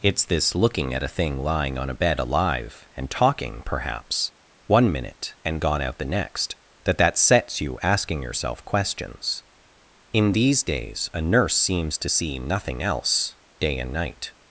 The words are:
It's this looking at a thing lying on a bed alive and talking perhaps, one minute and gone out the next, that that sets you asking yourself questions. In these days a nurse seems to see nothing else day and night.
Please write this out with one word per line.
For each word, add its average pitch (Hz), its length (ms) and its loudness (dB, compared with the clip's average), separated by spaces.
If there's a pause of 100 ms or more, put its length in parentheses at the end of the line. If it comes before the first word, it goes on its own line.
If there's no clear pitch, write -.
It's - 240 2
this - 300 0
looking 85 400 2
at 65 80 -2
a 69 100 -6
thing 76 240 -2
lying 71 400 -2
on 67 100 -4
a 67 60 -4
bed 80 260 0
alive 64 800 -2
and 67 140 -6
talking 65 540 0
perhaps, - 680 -4 (380)
one 110 240 6
minute 62 420 -6 (100)
and 80 160 -2
gone 76 220 0
out 65 160 -4
the 73 60 -4
next, - 500 -4 (300)
that 90 140 2
that 87 200 4
sets - 420 4
you 67 220 -4
asking 87 400 0
yourself - 420 -6
questions. - 760 -4 (720)
In 107 220 4
these 127 280 4
days 62 500 -4
a 80 80 -4
nurse 90 360 4
seems 85 420 0
to 82 120 -4
see 71 300 -2
nothing 69 440 -4
else - 540 -2 (220)
day 71 200 0
and 62 120 -4
night. 80 440 -6 (160)